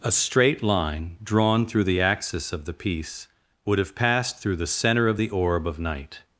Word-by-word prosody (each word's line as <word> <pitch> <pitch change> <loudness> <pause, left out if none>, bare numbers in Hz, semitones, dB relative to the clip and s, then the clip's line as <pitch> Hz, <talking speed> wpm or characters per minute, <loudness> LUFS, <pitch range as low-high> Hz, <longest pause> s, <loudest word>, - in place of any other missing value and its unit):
A - - -1
straight 130 0 +4
line 85 -4 -2
drawn 110 +1 +2
through 110 -2 +1
the 90 -1 +1
axis 95 +3 0
of 75 - -8
the 85 - -6
piece 80 -5 -7 0.4
would 105 -1 +1
have 95 0 -3
passed 125 +1 +1
through 105 -5 -2
the 85 0 -4
center 115 +4 +2
of 110 -1 -1
the 110 0 -2
orb 90 -4 -1
of 85 -2 -5
night. 80 -3 -7
100 Hz, 195 wpm, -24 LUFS, 85-115 Hz, 0.4 s, straight